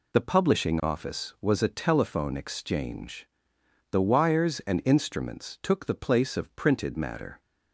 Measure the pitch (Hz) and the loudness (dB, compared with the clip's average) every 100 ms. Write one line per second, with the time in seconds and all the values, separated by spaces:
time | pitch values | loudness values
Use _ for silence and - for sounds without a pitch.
0 | _ 120 - 185 180 104 85 82 78 76 | _ -2 2 2 4 2 2 0 0 -4
1 | - - - _ 98 104 107 - - 156 | -8 -10 -12 _ 0 2 0 0 0 2
2 | 113 - 73 69 - - - 82 64 53 | 2 -2 -4 -4 -8 -12 -4 -4 -2 -8
3 | - - - _ _ _ _ _ _ 95 | -12 -14 -18 _ _ _ _ _ _ 0
4 | 95 127 165 160 170 143 - 90 - 143 | 4 4 4 2 0 -2 -2 0 4 4
5 | - - 62 - - - - 98 - 101 | 2 -6 -6 -8 -14 -12 -2 -2 -2 -6
6 | - 123 131 - 78 - 151 135 69 78 | 2 2 2 -4 -8 -2 0 2 -2 -4
7 | 69 57 50 - _ _ _ | -6 -6 -12 -16 _ _ _